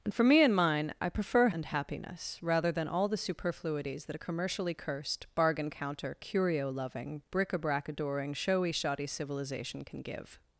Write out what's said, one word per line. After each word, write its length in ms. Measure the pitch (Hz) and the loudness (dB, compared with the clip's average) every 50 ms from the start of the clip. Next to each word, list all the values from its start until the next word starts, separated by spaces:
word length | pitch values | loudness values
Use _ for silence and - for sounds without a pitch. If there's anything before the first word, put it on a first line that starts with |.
| _ | _
And 100 | 208 - | -2 2
for 100 | - 233 | 6 6
me 200 | 247 285 320 311 | 8 10 10 8
and 120 | 254 208 | 8 8
mine 380 | 185 175 165 151 151 151 151 - _ | 6 4 4 4 2 0 -2 -4 _
I 100 | - 175 | -4 -2
prefer 400 | - - 202 - - 240 247 233 | -2 -2 -4 4 6 6 6 6
and 140 | 175 170 156 | 4 0 -4
happiness 720 | - 151 147 143 - - - 165 - 180 170 - - - - | -2 -2 -2 -2 -2 -6 -8 -8 -10 -10 -10 -10 -12 -10 -6
rather 300 | 175 165 165 165 160 170 | 0 2 2 2 2 2
than 160 | 156 170 160 | 0 0 -2
all 200 | 143 156 175 196 | 0 0 0 0
the 100 | 202 214 | 0 0
superfluities 880 | 190 - - 175 - - 175 165 - - 165 151 147 139 139 135 147 - | -2 -4 -6 -6 -2 -4 -4 -4 -2 -4 -4 -4 -2 -4 -6 -8 -8 -8
that 100 | - 147 | -8 -8
a 40 | |
commercially 560 | - - - 170 165 180 185 - - 185 175 165 | -6 -6 -6 -4 -2 -2 -4 -2 -2 -4 -4 -4
cursed, 540 | - - - 143 143 143 - - - - - _ | -4 -6 -6 -6 -4 -4 -6 -8 -8 -10 -6 _
bargain 340 | - 160 160 156 151 147 151 | 4 4 4 4 2 -4 -6
counter, 480 | 147 - 147 139 143 - - 135 143 _ | -4 -6 -6 -6 -6 -6 -6 -8 -8 _
curio 520 | - - - 196 185 180 165 147 139 135 | -12 -2 0 0 2 2 2 0 0 -2
loving, 500 | 131 135 131 131 - 120 123 143 151 147 _ _ | -2 -4 -6 -6 -6 -8 -8 -8 -10 -10 _ _
bric 220 | - 185 190 - - | -2 -2 0 0 -2
a 60 | 165 | -2
brac 280 | 156 156 143 143 - | 0 0 0 0 -2
adoring, 460 | - 147 - 156 143 143 139 139 143 135 | -4 -6 -4 -4 -2 -2 -2 -4 -4 -4
showy, 380 | - - - 190 185 185 170 | -4 0 2 2 2 2 0
shoddy 360 | 160 - - 151 143 - 143 | -2 -2 -2 -2 -2 -2 -4
civilization 760 | 147 - - 151 139 143 139 143 139 135 - 123 - - 139 139 | -6 -4 -6 -4 -4 -4 -4 -4 -4 -4 -6 -6 -6 -8 -10 -10
can 160 | - - 139 | -10 -10 -10
give. 380 | - - - - - - - - _ _ _ | -8 -8 -8 -8 -10 -14 -18 -20 _ _ _